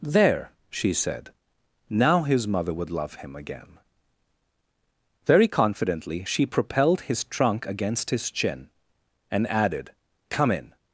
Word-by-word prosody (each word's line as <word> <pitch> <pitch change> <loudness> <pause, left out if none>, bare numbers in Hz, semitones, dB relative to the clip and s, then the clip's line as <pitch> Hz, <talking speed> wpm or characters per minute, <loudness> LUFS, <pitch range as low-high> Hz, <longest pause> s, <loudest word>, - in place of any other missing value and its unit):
"There!" 190 +5 +3 0.2
she - - -1
said. - - -2 0.6
"Now 155 +11 +4
his 130 -6 +1
mother 90 -4 -1
would 85 +2 -6
love 85 -3 -6
him 70 - -14
again." 75 +1 -13 1.5
Very 225 - +8
confidently 90 - -1
she 140 +9 +1
propelled 145 +3 +1
his 120 - -2
trunk 120 -5 0
against 100 +4 -3
his 125 -3 -2
chin 65 +1 -3 0.6
and 100 +3 0
added, 105 -5 -1 0.4
"Come - - +2
in." - - -5
110 Hz, 125 wpm, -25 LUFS, 90-135 Hz, 1.5 s, Very